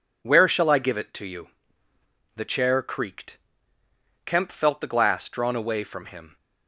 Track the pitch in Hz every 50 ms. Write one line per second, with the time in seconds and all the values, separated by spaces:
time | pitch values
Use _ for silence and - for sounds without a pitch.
0 | _ _ _ _ _ 113 143 160 185 175 - - 170 156 147 143 123 131 117 104
1 | - _ - - 107 95 90 87 82 - _ _ _ _ _ _ _ _ _ _
2 | _ _ _ _ _ _ _ - 110 - - - 127 127 131 131 123 - - -
3 | 120 95 _ - - - - _ _ _ _ _ _ _ _ _ _ _ _ _
4 | _ _ _ _ _ - 175 175 190 - - - - 151 143 - - 123 117 120
5 | 113 104 95 - - - - 123 120 123 123 120 107 113 110 107 107 - - 95
6 | 85 - 95 85 80 80 - _ _ _ _ _ _